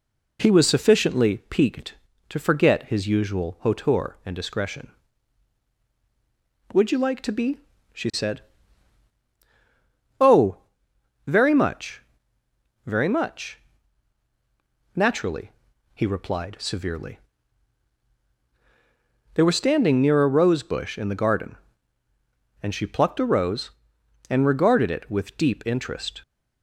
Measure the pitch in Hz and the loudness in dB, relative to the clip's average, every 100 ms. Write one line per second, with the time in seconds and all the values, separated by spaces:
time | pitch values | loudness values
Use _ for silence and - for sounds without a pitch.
0 | _ _ _ _ 220 180 - 147 - 220 | _ _ _ _ 4 6 4 2 4 4
1 | 165 127 113 95 _ - 117 - - - | 2 2 0 0 _ 0 0 0 -20 -20
2 | _ _ _ 151 - 151 160 107 - 110 | _ _ _ -6 -2 2 2 2 -2 -4
3 | 98 104 98 98 82 - 117 107 - 113 | 0 0 0 -4 -6 -4 -4 -2 0 -2
4 | - - 98 90 - 110 98 - - _ | -2 -12 -12 -10 -8 -6 -6 -10 -18 _
5 | _ _ _ _ _ _ _ _ _ _ | _ _ _ _ _ _ _ _ _ _
6 | _ _ _ _ _ _ _ 185 214 269 | _ _ _ _ _ _ _ 0 2 0
7 | 262 262 - 214 240 285 _ _ _ - | -2 -2 -6 -4 -4 -6 _ _ _ -8
8 | 117 - 107 107 _ _ _ _ _ _ | -6 -4 -6 -6 _ _ _ _ _ _
9 | _ _ _ _ _ _ _ _ _ _ | _ _ _ _ _ _ _ _ _ _
10 | _ _ 269 202 101 - _ _ _ _ | _ _ 6 8 6 -2 _ _ _ _
11 | _ _ - 175 277 294 117 - - - | _ _ 0 2 4 4 0 -4 -16 -18
12 | _ _ _ _ _ _ _ _ - 107 | _ _ _ _ _ _ _ _ -6 -2
13 | 156 302 285 - - - _ _ _ _ | 0 -2 -4 -8 -18 -18 _ _ _ _
14 | _ _ _ _ _ _ _ _ _ - | _ _ _ _ _ _ _ _ _ 0
15 | 214 - 95 69 - _ _ _ _ - | 0 0 -6 -8 -12 _ _ _ _ -4
16 | 110 95 - 90 87 - - 101 90 80 | -2 -2 -6 -6 -8 -12 -10 -8 -8 -8
17 | 50 - _ _ _ _ _ _ _ _ | -12 -16 _ _ _ _ _ _ _ _
18 | _ _ _ _ _ _ _ _ _ _ | _ _ _ _ _ _ _ _ _ _
19 | _ _ _ - 170 170 254 302 196 131 | _ _ _ 0 2 2 0 2 2 2
20 | 143 147 143 139 180 160 - 67 - - | 4 4 2 4 4 2 -2 -6 -6 -8
21 | 101 98 107 104 - - _ _ _ _ | -6 -2 0 0 -4 -16 _ _ _ _
22 | _ _ _ _ _ _ 104 - 104 - | _ _ _ _ _ _ -8 -6 -6 0
23 | 160 - 254 127 90 110 - _ _ _ | 0 0 -2 0 0 -4 -10 _ _ _
24 | _ _ _ 131 139 135 185 247 101 82 | _ _ _ 0 0 2 2 2 0 -4
25 | - 101 95 - 156 104 117 123 - - | -4 -6 -6 -2 -2 -2 -4 -4 -6 -10
26 | - - _ _ _ _ | -10 -14 _ _ _ _